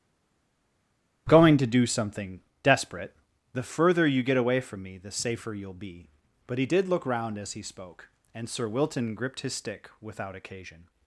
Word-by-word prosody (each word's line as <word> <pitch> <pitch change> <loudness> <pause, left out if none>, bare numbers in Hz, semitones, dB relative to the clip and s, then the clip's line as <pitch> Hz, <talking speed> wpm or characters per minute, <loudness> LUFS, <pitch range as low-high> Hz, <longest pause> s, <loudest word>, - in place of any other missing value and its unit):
"Going 160 -1 +9
to 135 -2 0
do 125 +1 +3
something 105 -6 -5 0.2
desperate?" - - +1 0.4
"The 125 - -6
further 170 +4 +2
you 130 -3 +1
get 135 0 +1
away 125 +1 +1
from 105 -6 -14
me 95 0 -15
the 100 +2 -17
safer 115 -2 -5
you'll 100 -2 -12
be." 85 -3 -17 0.4
But 125 - -7
he 135 - 0
did 185 +5 +1
look 180 -4 -2
round 115 -4 -4
as 100 - -9
he 105 - -12
spoke, 90 -4 -16 0.2
and 115 +1 -11
Sir 115 0 -5
Wilton 130 -2 -3
gripped 130 +5 -8
his 130 -1 -6
stick - - -9
without 100 -3 -12
occasion. 90 -3 -17
115 Hz, 175 wpm, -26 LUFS, 100-130 Hz, 0.4 s, Going